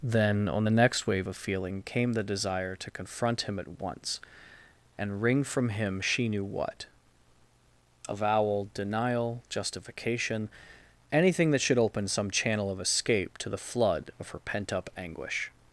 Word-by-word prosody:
Then, 105 -4 +3
on 105 +4 +1
the 110 - +3
next 115 +3 +5
wave 95 0 +1
of 95 - -6
feeling, 95 -1 -4
came 120 -2 +1
the 110 -1 0
desire 95 -2 -2
to 95 - -10
confront 115 +5 -2
him 100 - -5
at - - -11
once - - -4 0.8
and 100 0 -4
wring 125 +4 +4
from 130 -3 0
him 100 -3 -2
she 115 +4 +2
knew 105 -2 -2
what: 100 - -5 1.2
avowal, 105 -1 +1
denial, 115 +3 -1
justification, 115 -2 -3 0.6
anything 165 0 +6
that 135 - +4
should 135 -3 +5
open 105 -3 +2
some 100 +1 0
channel 105 0 +2
of 95 - -8
escape 90 - +2
to - - -5
the - - -4
flood - - 0
of - - -10
her - - -11
pent 100 -1 -4
up 90 - -3
anguish. 85 -3 -5
105 Hz, 155 wpm, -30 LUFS, 100-120 Hz, 1.2 s, anything